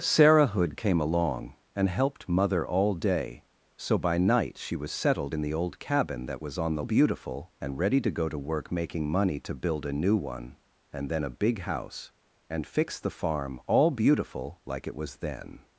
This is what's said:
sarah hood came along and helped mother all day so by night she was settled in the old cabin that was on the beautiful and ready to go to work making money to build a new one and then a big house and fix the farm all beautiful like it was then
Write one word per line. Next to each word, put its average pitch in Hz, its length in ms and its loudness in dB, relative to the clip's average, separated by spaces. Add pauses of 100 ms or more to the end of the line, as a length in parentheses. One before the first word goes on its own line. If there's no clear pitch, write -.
sarah 156 460 8
hood 92 300 0
came 92 220 2
along 76 540 0 (220)
and 98 120 2
helped 127 400 -2
mother 90 400 2
all 95 280 2
day 80 480 -2 (340)
so - 220 0
by 85 180 2
night 92 400 2
she - 180 -6
was 73 160 -6
settled 78 440 -2
in 78 80 -2
the 76 120 -2
old 85 280 -2
cabin 76 460 -2
that 69 140 -8
was 73 160 -6
on 82 200 0
the 73 80 -4
beautiful 85 800 -2
and 69 200 -6
ready 107 220 2
to 104 100 0
go 80 180 -2
to 76 80 -4
work 73 320 -4
making 82 400 -2
money 85 300 0
to 80 160 -6
build 76 320 -2
a 71 120 -2
new 98 160 4
one 62 420 -6 (360)
and 69 160 -6
then 78 140 -2
a 64 120 -6
big 110 260 0
house 62 500 -8 (360)
and 80 200 -4
fix - 320 -2
the 98 100 -4
farm 71 560 -2
all 139 240 4
beautiful 107 720 0
like 67 220 -6
it - 80 -6
was 73 220 -6
then 53 460 -8 (160)